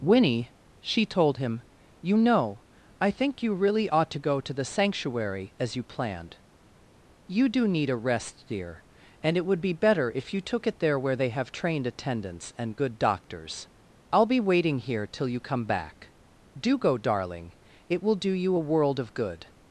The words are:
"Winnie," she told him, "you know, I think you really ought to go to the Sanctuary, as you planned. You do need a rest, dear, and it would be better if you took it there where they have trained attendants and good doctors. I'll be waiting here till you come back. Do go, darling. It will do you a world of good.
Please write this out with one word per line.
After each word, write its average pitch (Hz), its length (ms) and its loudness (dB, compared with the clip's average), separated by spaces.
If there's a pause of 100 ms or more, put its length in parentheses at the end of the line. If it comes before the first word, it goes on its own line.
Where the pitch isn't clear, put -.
"Winnie," 143 460 4 (300)
she - 260 0
told 151 320 2
him, 120 240 -2 (400)
"you 190 160 2
know, 202 460 2 (360)
I 202 120 2
think 262 320 -4
you 220 100 0
really 202 340 2
ought 156 220 2
to 147 180 -6
go 139 140 0
to - 100 -10
the 131 140 -4
Sanctuary, 117 920 -2
as 123 160 -4
you 123 80 -4
planned. 92 540 -8 (880)
You 226 200 2
do 240 180 2
need 160 240 2
a 131 60 2
rest, 117 500 -2
dear, 87 380 -8 (400)
and 165 140 2
it 175 80 0
would 185 160 0
be 185 100 0
better 165 400 2
if - 220 -6
you 196 80 -2
took - 260 -4
it - 120 -4
there 151 200 2
where 131 160 0
they 127 140 0
have 123 240 -4
trained 156 340 -2
attendants 104 720 -6
and 113 180 -6
good 123 240 -4
doctors. 92 680 -4 (460)
I'll 214 120 6
be 254 140 2
waiting 175 380 2
here 110 280 -2
till 135 220 -6
you 123 140 -4
come 123 240 -2
back. 90 420 -4 (500)
Do 247 200 0
go, 147 180 2
darling. 92 600 -4 (340)
It 175 120 0
will 214 140 2
do 190 160 -2
you 185 240 0
a 165 160 0
world 147 300 2
of 120 160 -8
good. 92 320 -4 (240)